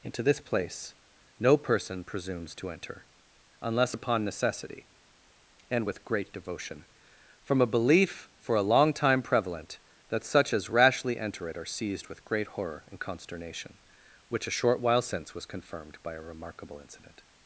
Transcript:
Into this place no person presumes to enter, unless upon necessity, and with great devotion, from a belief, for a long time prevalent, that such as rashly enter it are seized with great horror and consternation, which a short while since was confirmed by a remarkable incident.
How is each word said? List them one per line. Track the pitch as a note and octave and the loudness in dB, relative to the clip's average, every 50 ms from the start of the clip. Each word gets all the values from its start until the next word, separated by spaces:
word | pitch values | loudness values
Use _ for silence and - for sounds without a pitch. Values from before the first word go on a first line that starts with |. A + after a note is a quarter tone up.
| - | -10
Into | A#2+ - - A#2 | -6 -6 0 2
this | C#3 C#3 - | 2 2 2
place | - - A#2+ G2+ F2 E2+ - - - - - _ _ _ _ _ _ _ _ _ | 0 -2 -2 0 0 -2 -8 -12 -14 -14 -16 _ _ _ _ _ _ _ _ _
no | A2 B2+ C#3+ | 6 6 6
person | D3 - - A#2+ G2+ - - F#2 F#2 F2 | 6 6 2 0 0 0 -4 -8 -8 -8
presumes | - - G2 F2 F#2 F#2 E2+ E2+ D#2 - | -6 -8 -6 -6 -6 -6 -6 -8 -10 -10
to | - - F2+ | -10 -8 -8
enter, | E2 - - - - - - _ _ _ _ _ _ _ _ _ _ _ | -8 -10 -12 -12 -14 -14 -16 _ _ _ _ _ _ _ _ _ _ _
unless | - A#2 A2+ A#2+ B2 A#2+ - | -4 -2 2 2 2 2 0
upon | A#2+ - B2+ A#2+ A2 G#2 | -6 -2 0 0 0 0
necessity, | G2+ - - - A2+ - - - - - - - _ _ _ _ _ _ _ _ _ _ _ _ _ _ _ _ _ | -2 -2 0 0 0 0 -2 -12 -12 -12 -14 -16 _ _ _ _ _ _ _ _ _ _ _ _ _ _ _ _ _
and | B2+ A#2+ A2+ | -2 0 0
with | G#2 F#2+ - _ | -2 -4 -6 _
great | - A#2 G#2 G2 - - | -2 -2 -2 -2 -6 -10
devotion, | G2 E2+ F#2 F2 E2 - - D2+ D2+ D#2+ _ _ _ _ - - _ - - - _ _ | -12 -8 -8 -8 -8 -8 -12 -12 -14 -14 _ _ _ _ -20 -20 _ -20 -20 -20 _ _
from | - C#3 C3 | 0 4 4
a | B2+ | 4
belief, | A2+ G#2+ A#2 A2+ B2+ D#3 F#3+ G3 - - - - - _ _ | 4 4 2 6 6 6 6 6 2 -2 -16 -18 -20 _ _
for | - - A#2 | -4 0 2
a | G#2+ G2 | 2 4
long | G2+ A2+ C3 D3 D#3 C#3+ | 6 6 8 6 6 4
time | - D3+ C3+ C3 C3 | 2 4 4 4 4
prevalent, | B2 - B2+ A2+ G2 F#2 E2+ D#2 D#2 - - - _ _ _ _ _ _ | 2 2 2 2 2 0 -6 -8 -10 -14 -18 -20 _ _ _ _ _ _
that | - A2 - | -6 -6 -4
such | - - D3 C#3+ - B2 | 2 4 4 4 4 0
as | G#2 F2+ - | -2 -2 2
rashly | A2 A#2+ B2 C3 B2+ - - B2+ A#2+ - | 6 8 8 8 6 2 -4 -4 -4 -2
enter | A2 G#2+ - - F2 E2 | -4 -6 -6 -6 -8 -8
it | D#2 | -8
are | - E2+ | -8 -10
seized | - - - A#2 G#2 G2 F2 - - | -10 -6 -4 -2 -2 -2 -4 -6 -12
with | F#2+ - _ | -14 -14 _
great | - A2 G#2+ G#2 - | -4 -2 -2 -2 -4
horror | - - G2 E2+ D#2 - - - | -4 -6 -4 -4 -6 -10 -14 -16
and | G2 F2 | -12 -10
consternation, | - - F2+ E2+ - - F2+ E2+ E2+ E2 D#2+ - - - - - _ _ - - - - - - _ _ | -8 -8 -8 -8 -10 -12 -10 -10 -10 -10 -10 -12 -14 -14 -18 -20 _ _ -20 -20 -20 -20 -20 -20 _ _
which | A#2+ A2+ - | -4 -4 -4
a | - - | -4 -4
short | - - A#2+ B2 - | 2 2 2 2 4
while | A#2+ A#2+ A#2+ B2 | 2 2 2 2
since | A#2+ - - E2+ D2 - - | 2 0 -6 -8 -8 -10 -12
was | F2 - | -14 -12
confirmed | - - F#2 - - - E2 D2+ D2+ D2+ - - | -10 -10 -12 -10 -10 -12 -12 -12 -14 -18 -12 -10
by | E2 E2 | -10 -10
a | D#2+ | -10
remarkable | D#2+ E2 E2 D#2+ E2+ E2+ D#2+ - - D2 D2 D2 | -12 -12 -12 -12 -12 -12 -12 -14 -16 -14 -14 -16
incident. | C#2+ - - - - - - - _ _ _ _ _ | -16 -18 -20 -20 -20 -20 -20 -20 _ _ _ _ _